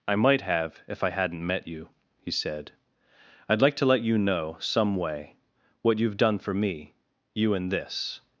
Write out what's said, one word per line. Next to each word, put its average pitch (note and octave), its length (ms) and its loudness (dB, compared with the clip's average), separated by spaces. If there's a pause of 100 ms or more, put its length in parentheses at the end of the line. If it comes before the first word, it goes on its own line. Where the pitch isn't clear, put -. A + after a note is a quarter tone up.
"I G#2 80 2
might B2 260 4
have E2+ 460 -4
if - 160 -6
I F#2 60 0
hadn't F2 360 -4
met F2+ 220 -4
you," D#2+ 220 -10 (320)
he F2 100 -8
said. D2+ 400 -6 (760)
"I'd A2 140 4
like D3 160 4
to D3 80 2
let C3 160 4
you A2+ 160 2
know F2 420 0
some G#2+ 360 0
way D#2 400 -6 (460)
what A2+ 180 4
you've A2 180 0
done G#2+ 220 2
for G2+ 140 -4
me. F#2 400 -4 (400)
You G#2+ 200 2
and F#2 180 -2
this." - 500 -6 (180)